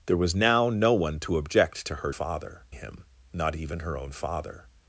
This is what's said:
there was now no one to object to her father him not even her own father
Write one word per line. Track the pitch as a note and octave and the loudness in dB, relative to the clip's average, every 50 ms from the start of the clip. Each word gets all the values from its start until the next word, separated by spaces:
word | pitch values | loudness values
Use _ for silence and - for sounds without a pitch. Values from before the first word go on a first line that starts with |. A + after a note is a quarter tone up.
| _ | _
there | - F#2 | 2 2
was | F2 F2+ F2 E2+ | 4 4 2 2
now | G2 A2 A#2 A#2 A#2+ A#2 A#2+ | 2 4 4 6 4 4 2
no | A2+ G#2 A2 A2+ A#2+ | 2 4 4 4 6
one | G2+ E2+ D#2 D#2 D#2 | 4 2 0 -2 -4
to | - - E2+ | -2 0 0
object | D#2+ D2 D2+ - A2 F2 D#2 - - - | 0 0 4 4 4 4 4 0 -12 -8
to | - - | -8 -8
her | - - D2 | -4 -4 -6
father | C#2+ - - D#2+ E2+ D2+ - G1+ - - - _ | -4 -4 -4 -4 -4 -6 -8 -12 -16 -18 -20 _
him | - - - - - - - _ _ _ _ _ | -18 -16 -14 -14 -16 -16 -20 _ _ _ _ _
not | - F2 D#2+ D#2+ D#2 | -6 -2 -2 -2 -2
even | D#2+ D#2 C#2+ E2 E2 | -4 -6 -6 -6 -6
her | D#2 E2 D2 C2+ | -6 -6 -6 -6
own | C2+ C#2 | -8 -10
father | C#2 - - D2 E2+ D#2 D#2+ - - - - - _ _ _ | -8 -8 -6 -4 -4 -6 -6 -10 -14 -16 -20 -20 _ _ _